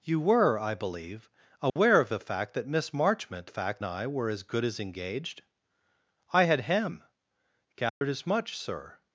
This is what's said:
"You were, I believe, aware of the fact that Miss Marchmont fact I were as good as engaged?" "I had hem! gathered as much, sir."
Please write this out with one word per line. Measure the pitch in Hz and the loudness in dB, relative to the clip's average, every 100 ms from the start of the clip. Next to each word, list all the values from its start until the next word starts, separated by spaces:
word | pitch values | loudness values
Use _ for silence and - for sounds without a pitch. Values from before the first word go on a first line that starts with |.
"You | - 160 | 0 0
were, | 160 240 175 107 | 4 6 6 4
I | 107 | -2
believe, | 107 95 87 82 107 _ _ _ _ | -2 -4 -4 -8 -12 _ _ _ _
aware | 135 147 226 190 | -2 2 6 6
of | 113 | 4
the | 107 | -2
fact | - 95 104 | -2 -4 -2
that | 135 117 | -4 -2
Miss | 156 - | -4 -2
Marchmont | 143 165 214 - 90 87 | 0 2 0 -6 -12 -10
fact | - 95 104 | -6 -6 -4
I | 98 90 120 | -6 -4 -4
were | 143 113 | -4 -4
as | 104 | -4
good | - 117 | -4 -2
as | 117 110 | -2 -4
engaged?" | 98 90 90 120 165 - _ _ _ _ _ _ _ _ _ | -8 -6 -6 -6 -8 -14 _ _ _ _ _ _ _ _ _
"I | 180 | 4
had | 170 147 | 6 4
hem! | 113 196 208 - _ _ _ _ _ _ _ | 4 0 0 -8 _ _ _ _ _ _ _
gathered | - 117 _ 139 | -2 -2 _ -4
as | 135 170 | -4 -2
much, | 214 220 | -2 -2
sir." | - - 82 - - _ | -10 -8 -8 -10 -20 _